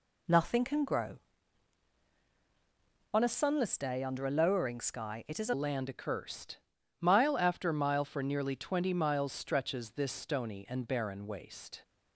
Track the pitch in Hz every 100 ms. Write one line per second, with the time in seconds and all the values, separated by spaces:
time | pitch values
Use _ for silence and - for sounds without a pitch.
0 | _ _ - 170 160 240 247 294 285 131
1 | 110 - _ _ _ _ _ _ _ _
2 | _ _ _ _ _ _ _ _ _ _
3 | _ 214 240 - 285 294 233 - 135 127
4 | 131 131 135 147 170 196 127 120 - 123
5 | 110 110 - 156 220 139 147 139 131 123
6 | - 117 - - - - _ _ _ _
7 | 175 202 294 294 180 - 175 151 143 143
8 | 143 147 135 143 139 135 - 180 185 180
9 | 151 147 143 - - 147 - 127 110 -
10 | 139 - - 139 117 98 98 127 120 127
11 | 107 98 101 98 - - - - _ _
12 | _